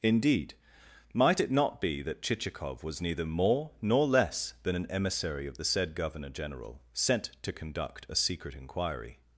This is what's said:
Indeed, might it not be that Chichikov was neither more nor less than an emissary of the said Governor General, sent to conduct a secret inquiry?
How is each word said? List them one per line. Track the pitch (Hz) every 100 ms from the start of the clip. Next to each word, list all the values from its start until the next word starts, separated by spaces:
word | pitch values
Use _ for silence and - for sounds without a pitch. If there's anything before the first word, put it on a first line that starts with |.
Indeed, | 110 113 139 117 69 - _ - - - _
might | 117 139 185
it | -
not | 131 139 -
be | 90 71
that | 69 -
Chichikov | - 110 92 - 71 64
was | 80 76
neither | 85 85 80
more | 82 95 131 156 -
nor | 107 123 147
less | 131 92 - - -
than | 95 90
an | 90
emissary | 95 95 - 85 71 69
of | -
the |
said | - 98 87
Governor | 80 80 76 71
General, | 67 73 67 57 58 -
sent | - - 117 - -
to | -
conduct | - 78 78 76 - -
a |
secret | - - - 73
inquiry? | 65 65 - 85 67 57 - _